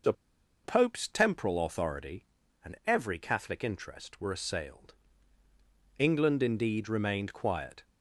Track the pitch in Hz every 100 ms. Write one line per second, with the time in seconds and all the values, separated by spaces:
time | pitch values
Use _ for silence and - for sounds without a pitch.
0 | - - _ _ _ _ - 240 247 -
1 | - - 220 175 104 87 82 - 82 71
2 | 69 92 _ _ _ _ - - - 226
3 | 113 85 - 113 - 85 120 95 - -
4 | - - 98 90 - 90 71 - - _
5 | _ _ _ _ _ _ _ _ _ -
6 | 147 156 151 143 123 110 113 107 107 110
7 | 104 98 98 - 110 85 65 - _ _